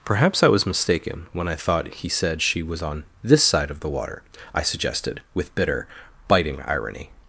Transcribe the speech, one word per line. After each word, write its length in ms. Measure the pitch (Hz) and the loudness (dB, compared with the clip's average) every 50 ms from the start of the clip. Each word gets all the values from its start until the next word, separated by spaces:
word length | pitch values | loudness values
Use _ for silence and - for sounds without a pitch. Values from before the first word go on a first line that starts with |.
| _ | _
"Perhaps 380 | - 107 101 143 190 - - | 0 4 4 4 4 6 6
I 60 | 170 | 6
was 180 | 139 104 101 - | 6 6 6 4
mistaken 600 | 98 90 - - - 87 80 - - - 82 82 - | 2 0 0 2 2 2 2 0 -4 -8 -8 -10 -8
when 160 | - 87 85 | -4 -2 -2
I 80 | 87 80 | -2 -2
thought 380 | - - - 85 82 80 - - | -2 0 2 2 2 0 -4 -8
he 160 | - - 90 | -8 -6 -4
said 320 | - - - 85 80 78 | -2 0 0 0 0 0
she 220 | - - - 87 82 | 0 0 0 -2 -2
was 180 | 80 82 80 | -4 -4 -4
on 220 | 82 76 76 76 - - _ - - | -4 -4 -4 -6 -8 -12 _ -10 -6
this 200 | 110 143 151 - | -4 -2 0 0
side 260 | - - 78 73 71 | 2 2 0 -2 -2
of 120 | 73 - | -8 -8
the 80 | - | -6
water," 340 | 151 - 127 98 - - - _ - - - - - - | -6 -4 -4 -6 -6 -10 -12 _ -20 -20 -20 -18 -6 -6
I 80 | - | -4
suggested, 580 | - - - - - 65 58 - - 58 58 - - _ _ | -4 -4 -4 -2 -4 -4 -4 -4 -6 -6 -8 -8 -14 _ _
with 200 | 90 78 - - | -4 -4 -2 -2
bitter, 320 | 95 90 76 71 64 - - - - - - - - - | -2 0 0 0 -4 -6 -10 -18 -20 -20 -20 -20 -20 2
biting 360 | - 98 92 82 76 67 69 67 | 4 4 4 4 2 -4 -6 -4
irony. 440 | - 76 65 53 52 52 - - - - - - | -2 -2 -2 -2 -6 -8 -10 -14 -14 -16 -20 -20